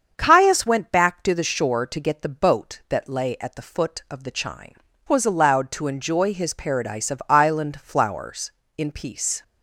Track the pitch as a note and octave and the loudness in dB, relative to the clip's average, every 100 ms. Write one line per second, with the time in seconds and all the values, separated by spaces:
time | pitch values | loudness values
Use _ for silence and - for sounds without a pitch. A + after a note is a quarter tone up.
0 | _ - - E4+ G4 F#4 A3+ A3+ E3 F3+ | _ -6 4 6 8 4 2 -2 0 2
1 | F3 - - E3+ D#3+ - D3 A#2+ B2 D#3+ | 2 0 -2 -2 -2 -2 0 0 -2 -4
2 | D3 D3+ D3 C3+ F#3+ A#2 - - _ C3 | -4 -4 -8 0 2 2 -2 -20 _ -4
3 | - C3 B2+ - B2 - - - D#3+ - | -4 -4 -4 -4 -10 -12 -10 -2 -2 -4
4 | _ C#3 C3 - - - - _ _ _ | _ -14 -10 -8 -8 -10 -20 _ _ _
5 | - C#4 A3 E3+ D3+ C3+ C3 - D3+ C3+ | 0 0 2 4 4 4 0 -6 -6 -6
6 | D#3+ E3 G3 F#3 E3+ - D#3 C3 A2+ G#2+ | -2 0 0 -2 -6 -6 -4 -2 -2 -6
7 | - C3+ - D3 D#3 D#3 D3 C#3+ - C#3+ | -6 -8 2 4 4 0 -6 -8 -4 0
8 | A2 E2+ - - - _ _ - D3+ - | 0 -2 -12 -12 -12 _ _ -8 -8 -6
9 | C#3 G#2 - - _ _ | -14 -8 -6 -6 _ _